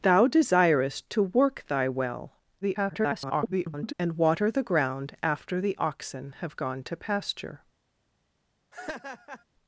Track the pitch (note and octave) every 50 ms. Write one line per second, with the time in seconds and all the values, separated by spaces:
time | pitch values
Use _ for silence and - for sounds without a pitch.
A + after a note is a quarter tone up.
0 | - F#3+ F3+ F#3 A3+ C4+ - D#4+ D4 - F3+ F3+ F3+ E3+ D#3 C3+ C3 C#3 - -
1 | _ _ - A3+ G3+ F3+ - A#3+ C#4 C4+ C4+ - - - D3 C3+ C3 C3 B2+ C3
2 | C3 B2 B2 A#2 B2+ C#3 _ _ _ _ _ _ G3 G3+ F#3 - G3 G3 E3 -
3 | A3 - - - - C3+ - D3+ F#3 - F#3 F#3+ - D#3+ D3+ C#3+ F3+ - - -
4 | F3 E3+ E3 E3 E3 D#3+ E3 - G#3 G#3+ G#3+ C4+ - - F#3 D#3 C#3 B2+ C3 C3+
5 | C#3 C#3 - _ - D#3+ D3 - - - F3+ F#3 F#3 G#3 - - D#3 D#3 C#3 -
6 | - - - C3 C#3 C#3 C3 - - D3+ - - D3 C3 B2+ C3+ C3 - E3 -
7 | - - G#3 G3+ - - - - - - - - _ _ _ _ _ _ _ _
8 | _ _ _ _ _ _ _ _ _ _ _ _ _ _ - - F#4 F4+ D#4 A#3+
9 | - C4+ B3 - _ - C#4 - _ _ _ _ _